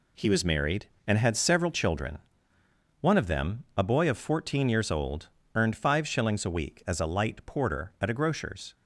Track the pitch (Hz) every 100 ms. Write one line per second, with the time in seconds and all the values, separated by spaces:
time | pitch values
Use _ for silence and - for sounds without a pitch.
0 | _ - 110 95 87 76 73 95 - _
1 | - 107 120 113 - 170 170 - 101 78
2 | 69 78 _ _ _ _ _ _ _ _
3 | 156 208 92 73 76 113 - - 95 131
4 | 170 117 - 160 - 139 131 110 107 78
5 | 67 76 - _ _ 110 113 107 - 147
6 | 151 - 110 104 95 85 71 - - 85
7 | 80 92 110 - - 147 127 67 95 _
8 | 101 117 160 147 - - - _